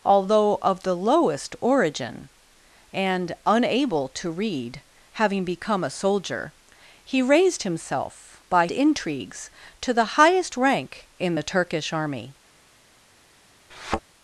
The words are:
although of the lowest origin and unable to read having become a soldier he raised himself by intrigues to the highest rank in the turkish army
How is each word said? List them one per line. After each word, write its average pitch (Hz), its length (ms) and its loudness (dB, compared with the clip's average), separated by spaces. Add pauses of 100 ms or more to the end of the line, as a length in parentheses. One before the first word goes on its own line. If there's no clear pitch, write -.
although 202 600 4
of 185 180 0
the 185 140 -2
lowest 202 680 0
origin 160 680 0 (640)
and 185 440 -2 (100)
unable 208 640 2
to - 220 -8
read 160 500 -6 (320)
having 196 320 0
become 180 380 -4
a 139 80 -4
soldier 190 640 -4 (500)
he 262 180 0
raised 311 420 4
himself - 880 -6
by 175 200 4
intrigues 170 800 -2 (300)
to 254 140 -2
the 220 260 0
highest 349 360 4
rank 247 520 -2 (100)
in 175 180 -2
the 151 100 -2
turkish - 500 -2
army 139 420 -6 (1900)